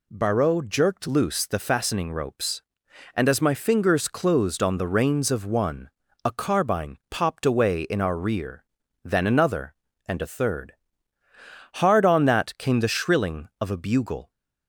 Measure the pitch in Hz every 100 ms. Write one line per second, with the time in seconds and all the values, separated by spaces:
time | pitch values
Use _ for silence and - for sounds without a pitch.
0 | _ 107 107 107 147 170 123 135 175 -
1 | - 143 90 - - 101 - 123 - 107
2 | 82 80 69 _ - - _ _ _ -
3 | - - 127 135 151 139 - 226 185 156
4 | - - 180 160 95 - 95 92 90 101
5 | 135 147 131 123 101 113 92 71 65 _
6 | _ _ - - - 196 139 87 73 69
7 | _ - 165 _ 139 120 110 85 78 101
8 | 95 85 98 104 69 65 _ _ _ _
9 | 90 95 95 127 160 90 67 _ _ _
10 | - 87 82 - 123 76 - _ _ _
11 | _ _ _ - - - - - 175 214
12 | 190 170 139 113 - - 139 123 110 -
13 | - 170 95 78 78 _ 95 95 90 127
14 | 117 71 65 _ _ _